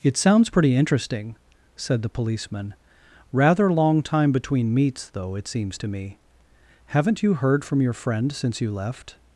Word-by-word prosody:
"It 140 -2 +2
sounds 215 +4 +6
pretty 150 -11 +3
interesting," 125 -6 -1 0.4
said 125 -4 -2
the 115 - -4
policeman. 105 -4 -6 0.6
"Rather 170 +9 +5
long 155 -2 +3
time 150 0 +1
between 130 -3 -1
meets, 135 +1 0
though, 95 -1 -9
it 100 0 -9
seems 100 -6 -6
to 110 +1 -8
me. 100 0 -10 0.7
Haven't 195 +9 0
you 205 -2 +3
heard 140 0 +1
from 140 -2 0
your 125 -2 +1
friend 120 +3 -3
since 125 -5 -4
you 115 -3 -2
left?" 105 +6 -9
130 Hz, 165 wpm, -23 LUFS, 110-145 Hz, 0.7 s, sounds